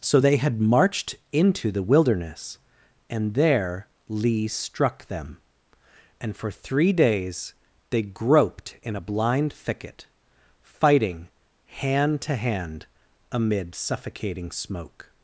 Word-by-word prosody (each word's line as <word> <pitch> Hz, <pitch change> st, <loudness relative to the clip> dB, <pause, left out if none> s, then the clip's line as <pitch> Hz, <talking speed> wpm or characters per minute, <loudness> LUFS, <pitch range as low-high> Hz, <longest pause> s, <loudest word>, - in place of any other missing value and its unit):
So 145 Hz, -, +5 dB
they 140 Hz, +1 st, +6 dB
had 120 Hz, -6 st, 0 dB
marched 125 Hz, -, +3 dB, 0.2 s
into 155 Hz, -, +3 dB
the 100 Hz, -1 st, -2 dB
Wilderness, 110 Hz, -, +2 dB, 0.5 s
and 110 Hz, -2 st, -3 dB
there 110 Hz, -, +2 dB, 0.2 s
Lee 110 Hz, 0 st, 0 dB
struck 110 Hz, -, -2 dB
them, -, -, -9 dB, 0.8 s
and 110 Hz, -4 st, -6 dB
for 110 Hz, -1 st, -6 dB
three 150 Hz, -, +1 dB
days 95 Hz, -, +1 dB, 0.4 s
they 115 Hz, -, +1 dB
groped 115 Hz, +9 st, +2 dB
in 110 Hz, -3 st, -5 dB
a -, -, -4 dB
blind 115 Hz, -, 0 dB
thicket, -, -, -9 dB, 0.5 s
fighting 110 Hz, -, +2 dB, 0.4 s
hand 140 Hz, +2 st, 0 dB
to 145 Hz, -, -2 dB
hand, 95 Hz, -10 st, -4 dB, 0.4 s
amid 105 Hz, -7 st, -1 dB
suffocating 85 Hz, -1 st, -5 dB
smoke. 85 Hz, -6 st, -8 dB
110 Hz, 115 wpm, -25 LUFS, 100-140 Hz, 0.8 s, they